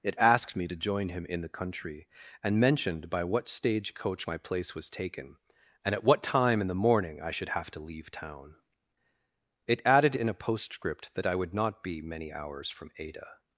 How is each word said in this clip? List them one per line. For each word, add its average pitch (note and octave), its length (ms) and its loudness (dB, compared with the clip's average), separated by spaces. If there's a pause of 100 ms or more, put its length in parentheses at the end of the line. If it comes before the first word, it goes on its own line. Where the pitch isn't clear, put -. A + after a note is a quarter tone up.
It - 140 -2
asked A#2 380 6
me F2+ 120 -2
to F2+ 80 -4
join G2+ 340 -2
him F2 180 -6
in F2 140 -2
the E2 80 -6
country E2+ 580 -8 (360)
and G#2+ 160 4
mentioned G2 500 2
by F2 140 0
what G2 240 0
stage A2 460 -2
coach - 340 -4
my E2 120 -2
place F2+ 380 -4
was D2+ 140 -8
taken D2 480 -8 (460)
and G2 120 2
at G2 80 -6
what C#3 200 6
time B2 380 4
in F#2+ 60 0
the F#2 80 -2
morning F#2+ 460 2
I E2 100 -4
should - 180 -6
have - 220 -4
to - 80 -12
leave D#2 320 -12
town. D2+ 440 -12 (1120)
It A#2 180 2
added C#3 300 8
in A#2 140 2
a G#2+ 40 0
postscript - 840 -4
that F#2+ 120 -2
I F2+ 80 2
would F2+ 180 -2
not G#2+ 300 -2
be E2 180 -6
many D#2+ 320 -10
hours D2 360 -8
from - 280 -14
Ada. D#2 300 -12 (320)